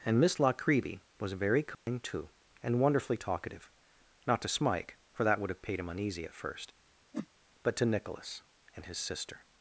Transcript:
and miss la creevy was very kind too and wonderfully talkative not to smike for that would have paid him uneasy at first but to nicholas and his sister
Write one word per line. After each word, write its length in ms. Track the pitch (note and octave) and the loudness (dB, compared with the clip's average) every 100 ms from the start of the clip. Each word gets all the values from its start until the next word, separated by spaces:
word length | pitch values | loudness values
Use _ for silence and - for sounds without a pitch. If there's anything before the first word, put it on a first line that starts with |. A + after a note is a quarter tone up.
and 160 | A#2 A2+ | 4 6
miss 200 | F3 - | 4 6
la 120 | C3+ | 2
creevy 480 | - - C#3 E2+ F2+ _ _ | 4 2 2 2 -10 _ _
was 140 | G2+ | -4
very 280 | F#2 G2+ B2 | 0 4 4
kind 400 | D3+ - - B2 | 2 -8 -6 -6
too 280 | - E2 - _ _ _ | -4 -8 -8 _ _ _
and 180 | A#2+ A#2+ | 0 4
wonderfully 360 | C#3 C#3+ - A2+ | 4 4 0 -4
talkative 520 | - F2+ - E2+ - _ _ _ _ _ | -2 -4 -4 -12 -16 _ _ _ _ _
not 160 | - A#2+ | 0 0
to 60 | - | 0
smike 500 | - C#3+ F2+ - - _ | 0 0 0 -4 -18 _
for 100 | - | 0
that 160 | A2 G#2 | 2 2
would 120 | G2+ | 0
have 100 | F#2 | -4
paid 180 | - F#2+ | -4 -4
him 100 | F2 | -4
uneasy 340 | F2 G#2 E2+ | -4 -4 -4
at 100 | E2 | -10
first 400 | - D2 - - _ _ _ _ - - _ _ _ | -8 -10 -8 -14 _ _ _ _ -10 -10 _ _ _
but 120 | A#2+ - | -2 2
to 100 | A#2 | 2
nicholas 560 | G#2+ - - - - _ _ - | 2 -2 -10 -10 -14 _ _ -18
and 120 | - - | -14 -10
his 120 | F2 | -8
sister 440 | - F2+ - - _ _ | -6 -8 -8 -14 _ _